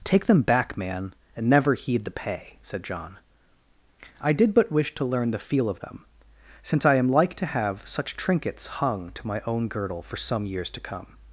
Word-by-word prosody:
"Take 195 +1 +4
them 200 -10 +7
back, 125 +1 +2
man, 95 0 -6 0.2
and 115 +1 -1
never 140 0 +6
heed 120 -3 -2
the - - -6
pay," - - -8
said - - -8
John. - - -9 1.0
"I 150 +1 +2
did 220 +7 +4
but 230 -5 +5
wish 150 -1 +1
to 140 - -2
learn 125 -2 0
the 110 - -4
feel 130 -1 0
of 100 - -6
them, - - -15 0.6
since 155 -1 +1
I 140 -2 +8
am 130 0 +3
like 165 +6 +4
to 185 - -3
have 105 -9 -3
such - - -1
trinkets 180 -5 0
hung 105 -11 -3
to 120 - -11
my 105 +1 -3
own 115 0 -1
girdle 95 -5 -5
for - - -10
some 110 -4 +1
years 95 -3 -5
to - - -9
come." - - -12
125 Hz, 205 wpm, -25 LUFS, 105-150 Hz, 1.0 s, I